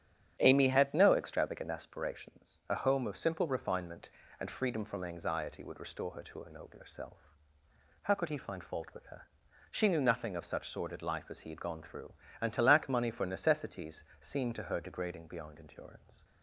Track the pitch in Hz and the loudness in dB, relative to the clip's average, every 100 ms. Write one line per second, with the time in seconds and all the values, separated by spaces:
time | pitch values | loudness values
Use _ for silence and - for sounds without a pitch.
0 | _ _ _ - 131 139 131 131 139 156 | _ _ _ 4 8 8 6 6 4 8
1 | 196 104 - - 78 82 82 80 - - | 8 8 2 0 0 -2 -4 -4 -6 -4
2 | 78 - - - - - _ 92 131 139 | -4 -4 -14 -18 -20 -20 _ 0 2 2
3 | 117 95 165 165 165 131 - 92 87 85 | 0 0 -2 0 0 0 0 0 -2 -10
4 | - - - - - - 127 117 104 98 | -14 -20 -20 -8 -8 -2 -2 -2 -4 -4
5 | 90 85 90 82 76 - 82 78 85 - | -4 -2 -2 -2 -2 -6 -10 -8 -10 -6
6 | 92 85 - 85 82 76 - - - - | -6 -6 -10 -12 -12 -12 -14 -16 -14 -10
7 | 65 - - _ _ _ _ _ _ _ | -10 -12 -20 _ _ _ _ _ _ _
8 | - 202 165 143 - 95 - 85 82 - | -2 0 0 -4 -6 -8 -4 -6 -6 -14
9 | - - - _ _ - - - 208 165 | -14 -18 -18 _ _ -20 -8 2 2 4
10 | 127 117 110 87 - 85 - 101 85 85 | 2 2 -2 -4 -2 -4 -4 -4 -4 -4
11 | 82 80 - 80 80 80 87 80 - 71 | -2 -4 -6 -10 -8 -6 -4 -6 -8 -10
12 | 69 - - - 117 123 120 151 - 127 | -10 -16 -20 -4 -2 4 8 6 6 0
13 | 120 - 90 92 - 151 - - 80 - | 0 0 -2 2 4 2 0 -8 -8 -8
14 | - - - 143 123 110 95 87 90 92 | -12 -12 -4 -2 -2 -2 -2 -2 -2 -4
15 | 90 85 82 87 78 76 78 - - - | -4 -6 -8 -8 -8 -12 -16 -14 -16 -16
16 | - - - _ | -20 -20 -20 _